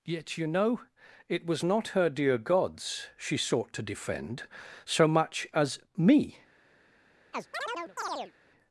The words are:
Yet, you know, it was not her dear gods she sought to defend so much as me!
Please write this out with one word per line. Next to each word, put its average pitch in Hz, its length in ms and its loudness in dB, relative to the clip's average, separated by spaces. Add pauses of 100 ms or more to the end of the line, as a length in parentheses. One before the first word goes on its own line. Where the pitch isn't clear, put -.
Yet, 160 340 -8
you 165 100 -2
know, 196 340 2 (480)
it 170 160 -4
was 165 180 0
not 196 280 0
her 175 200 4
dear 135 280 2
gods 110 720 -2 (100)
she - 180 -4
sought - 380 -2
to - 80 -8
defend 98 640 -6 (420)
so 165 220 4
much 156 460 0
as 151 260 0 (180)
me! 226 400 6 (2250)